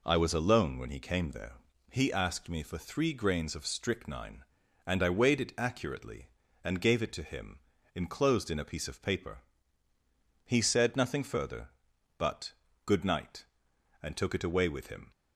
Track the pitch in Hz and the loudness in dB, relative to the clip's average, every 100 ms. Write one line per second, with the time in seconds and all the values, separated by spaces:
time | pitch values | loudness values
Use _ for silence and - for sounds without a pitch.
0 | - 85 82 82 87 113 82 64 64 69 | 2 2 4 2 6 6 4 -2 -8 -8
1 | - 90 82 53 53 - _ _ _ 123 | -2 -2 -2 -6 -12 -16 _ _ _ 0
2 | 135 95 90 - - 82 73 85 - - | 0 2 -2 -2 -6 -6 -6 -10 -8 -2
3 | 165 135 101 90 80 78 - - - 113 | -2 0 0 2 -2 -6 -8 -4 -2 -4
4 | - 64 53 53 - _ _ _ - 95 | -4 -10 -10 -16 -20 _ _ _ -2 2
5 | 90 90 131 143 120 - 123 - 73 62 | 2 6 4 4 -2 -4 -6 -4 -8 -8
6 | 55 53 - _ _ _ - 90 113 117 | -12 -16 -18 _ _ _ -4 2 4 4
7 | 110 - 80 69 52 - _ _ _ 90 | 0 -6 -10 -10 -12 -18 _ _ _ -6
8 | 85 - 139 113 - 78 76 80 - - | -6 2 4 4 2 -4 -4 -6 -8 -6
9 | - 98 - 52 _ _ _ _ _ _ | -2 -2 -2 -16 _ _ _ _ _ _
10 | _ _ _ _ _ 120 107 120 120 135 | _ _ _ _ _ 2 4 4 4 4
11 | 123 143 135 80 67 60 55 _ _ _ | 0 -2 -2 -2 -4 -8 -12 _ _ _
12 | _ _ 80 - - _ _ _ - 98 | _ _ -2 -2 -14 _ _ _ 2 2
13 | 95 78 - - - _ _ _ _ _ | 4 0 -2 -18 -20 _ _ _ _ _
14 | 78 76 92 92 90 90 90 69 - 50 | -10 -4 -2 -2 0 2 2 0 -10 -16
15 | - _ _ | -16 _ _